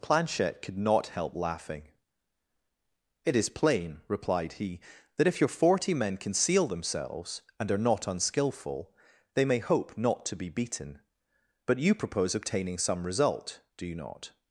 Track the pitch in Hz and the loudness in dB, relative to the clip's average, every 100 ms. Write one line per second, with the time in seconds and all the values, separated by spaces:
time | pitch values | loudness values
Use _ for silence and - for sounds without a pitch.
0 | - 156 170 - 90 - - 95 107 107 | 4 2 2 0 0 0 -8 -2 4 4
1 | - 92 80 85 85 80 - 76 73 _ | 2 -4 -4 -2 -4 -4 -8 -12 -12 _
2 | _ _ _ _ _ _ _ _ _ _ | _ _ _ _ _ _ _ _ _ _
3 | _ _ - 123 - - 156 113 85 76 | _ _ 0 2 0 0 2 2 -4 -10
4 | - 101 - 90 82 - 101 87 - - | -6 -4 0 0 -2 -6 -6 -6 -16 -20
5 | _ - 175 - 139 - 165 185 - 156 | _ 2 2 4 0 4 4 4 2 0
6 | 107 98 - 98 - 190 147 85 - 85 | 0 -2 -4 0 2 4 2 -2 -4 -6
7 | 65 78 - - _ _ 104 101 117 107 | -6 -8 -8 -12 _ _ -2 2 4 2
8 | - 90 - - 139 - - 67 - _ | 0 -2 -2 0 -2 -2 -8 -8 -8 _
9 | _ _ _ - 135 120 - 160 - - | _ _ _ 0 2 2 2 0 0 -2
10 | 117 - - - 90 95 120 - 71 71 | 0 0 -4 -6 -6 -4 -4 -6 -10 -12
11 | _ _ _ _ _ _ - 127 165 214 | _ _ _ _ _ _ 0 2 4 2
12 | - 104 92 110 - 101 92 90 - 90 | 0 0 2 0 -2 -2 -2 -2 -2 0
13 | 87 95 143 67 - - _ - 87 82 | -2 2 0 0 -10 -18 _ -10 -8 -8
14 | 62 - - _ _ | -10 -12 -18 _ _